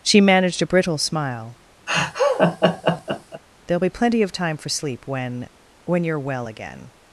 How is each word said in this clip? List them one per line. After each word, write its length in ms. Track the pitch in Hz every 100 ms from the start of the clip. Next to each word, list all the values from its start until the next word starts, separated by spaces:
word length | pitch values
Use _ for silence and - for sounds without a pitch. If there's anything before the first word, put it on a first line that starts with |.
She 180 | - 208
managed 420 | 196 185 185 -
a 20 |
brittle 340 | 165 180 185 151
smile. 600 | - 160 139 120 113 120 - _ - 175 - - 539 494 170 - 180 - - 170 - - - - _ _ -
"There'll 140 | 175
be 100 | 180
plenty 320 | - 240 233
of 100 | 196
time 280 | - 170 156
for 100 | 147
sleep 380 | - 151 120 -
when... 420 | 135 127 123 123 _ - _
when 180 | - 175
you're 160 | 170 151
well 280 | 135 131 117
again." 460 | 107 90 65 120 _ _